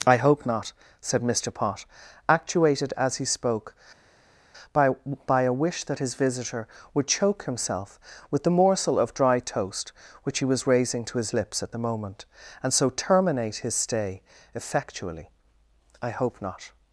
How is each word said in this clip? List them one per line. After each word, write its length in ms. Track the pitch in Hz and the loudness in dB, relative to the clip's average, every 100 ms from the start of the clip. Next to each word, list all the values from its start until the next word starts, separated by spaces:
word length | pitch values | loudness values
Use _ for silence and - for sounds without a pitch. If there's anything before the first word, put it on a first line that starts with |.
| 123 | 4
'I 100 | 123 | 4
hope 280 | 135 147 123 | 4 2 0
not,' 260 | 113 - _ - _ | -6 -8 _ -20 _
said 220 | - 123 | -4 -2
Mister 300 | 120 113 - | 0 -2 -4
Pott, 340 | - 110 98 - - - - - | -4 -4 -4 -14 -20 -20 -8 0
actuated, 640 | 160 - 180 160 139 135 - | 0 2 2 4 2 -2 -2
as 200 | 131 - | -2 -2
he 80 | |
spoke, 500 | 135 - 123 110 - _ - - _ _ _ _ _ - - | -4 -2 -2 -2 -6 _ -20 -20 _ _ _ _ _ -20 -2
by 180 | 147 139 131 139 139 - | 2 4 2 -6 -8 0
by 160 | 131 | 2
a 100 | 127 | 2
wish 300 | 127 165 - | 0 -2 -4
that 160 | - 139 | -8 -4
his 160 | 131 | -4
visitor 540 | - 135 123 117 120 110 - - | 0 0 0 -6 -8 -10 -18 -4
would 140 | 147 131 | -4 0
choke 380 | - 202 202 | 2 2 0
himself 540 | - 120 - 95 98 - - - - | -6 -6 -4 -4 -6 -16 -20 -20 -4
with 140 | 143 | 0
the 80 | 170 | 2
morsel 480 | 175 190 190 - 117 | 6 6 4 2 2
of 160 | 120 | 2
dry 240 | - 131 123 | 2 2 2
toast 520 | - 123 95 - - _ - - | 0 -4 -4 -6 -12 _ -20 -10
which 140 | - - | -8 -2
he 80 | |
was 220 | 131 131 - | 0 0 4
raising 360 | 127 123 123 | 4 2 -4
to 120 | 113 123 | -4 -4
his 160 | 110 | -2
lips 300 | 117 101 - | -2 -2 -6
at 100 | - | -8
the 80 | 117 | -6
moment, 460 | 117 113 101 101 - - - - | -4 -4 -6 -12 -20 -20 -20 -8
and 120 | 131 | -2
so 160 | - 131 | 2 0
terminate 760 | - - 190 185 135 110 - | 0 4 4 4 0 -2 -4
his 120 | 123 | -4
stay 460 | - - 113 101 95 _ - _ | -4 -2 -2 -4 -8 _ -20 _
effectually. 760 | 120 - 147 - - 92 82 80 _ _ _ _ _ _ _ | -12 -4 -4 -4 -10 -10 -10 -14 _ _ _ _ _ _ _
'I 80 | 120 | -8
hope 320 | 107 123 - | -2 -4 -4
not. 320 | 98 - - _ _ | -10 -10 -20 _ _